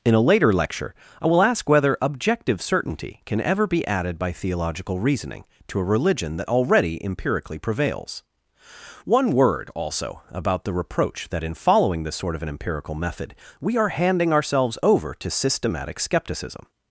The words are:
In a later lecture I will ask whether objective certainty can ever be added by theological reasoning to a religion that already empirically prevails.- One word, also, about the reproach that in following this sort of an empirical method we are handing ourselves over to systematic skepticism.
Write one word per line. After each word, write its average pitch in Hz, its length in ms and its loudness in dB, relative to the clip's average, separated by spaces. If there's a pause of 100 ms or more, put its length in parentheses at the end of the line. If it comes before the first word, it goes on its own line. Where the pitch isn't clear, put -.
In 113 120 6
a 110 60 6
later 156 300 6
lecture - 440 -2 (260)
I 160 60 -2
will 170 160 4
ask 233 260 0
whether 143 320 4
objective 143 580 -2
certainty - 680 -4
can 107 120 -2
ever 196 280 0
be 175 180 -2
added 90 320 -2
by 90 140 -2
theological 87 680 -4
reasoning 92 440 -2 (240)
to - 120 -4
a 92 40 0
religion 104 540 0
that 87 120 -6
already 127 560 2
empirically 95 540 -4
prevails.- 107 640 -4 (840)
One 240 240 4
word, 117 460 4
also, 76 560 -6
about 92 320 -2
the 101 100 -2
reproach - 560 -2
that 80 140 -4
in 80 100 -4
following 147 480 2
this 78 140 -6
sort 87 180 -4
of 78 80 -6
an 80 80 -4
empirical 76 460 -6
method 82 400 -6 (260)
we 220 160 -2
are 220 120 2
handing 175 440 2
ourselves 135 480 2
over 160 320 4
to - 160 -6
systematic 82 720 -2
skepticism. - 640 -4 (240)